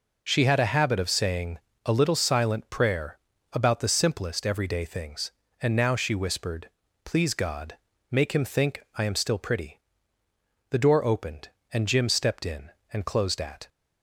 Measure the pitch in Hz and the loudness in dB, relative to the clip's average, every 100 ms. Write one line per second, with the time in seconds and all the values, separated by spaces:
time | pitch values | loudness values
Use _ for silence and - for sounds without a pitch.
0 | _ _ - - 131 135 113 151 151 107 | _ _ -2 2 4 4 2 2 2 2
1 | 92 - 98 90 87 85 _ _ - 117 | 0 0 0 0 -4 -8 _ _ 0 2
2 | 151 165 - 123 113 110 - - 117 87 | 4 2 2 2 2 -2 -6 0 2 2
3 | 76 - _ _ _ - 120 117 113 - | -6 -14 _ _ _ 0 2 2 0 2
4 | 165 - 87 - 107 101 95 87 82 92 | 0 0 -6 -4 -2 -2 -2 -2 -4 -8
5 | 78 73 - _ _ _ 120 113 123 127 | -10 -10 -10 _ _ _ 0 2 2 0
6 | - 101 92 - 92 82 - _ _ _ | 0 -2 -2 -4 -6 -8 -12 _ _ _
7 | - 165 170 - 90 73 78 - _ _ | -4 0 0 0 -4 -4 -10 -16 _ _
8 | _ 127 143 151 131 - 143 - _ - | _ 0 2 0 0 0 0 -2 _ -4
9 | 107 98 - 107 - 113 76 - _ _ | -2 -2 -2 -2 -2 -4 -4 -16 _ _
10 | _ _ _ _ _ _ _ 127 143 151 | _ _ _ _ _ _ _ 2 4 4
11 | 123 110 80 73 - _ _ 117 104 127 | 4 0 -2 -12 -18 _ _ -2 2 2
12 | 120 - 117 - 87 73 73 _ _ 110 | 2 2 0 -2 -8 -8 -12 _ _ -6
13 | - 117 95 - 76 71 - _ _ _ | -2 0 0 -2 -6 -10 -18 _ _ _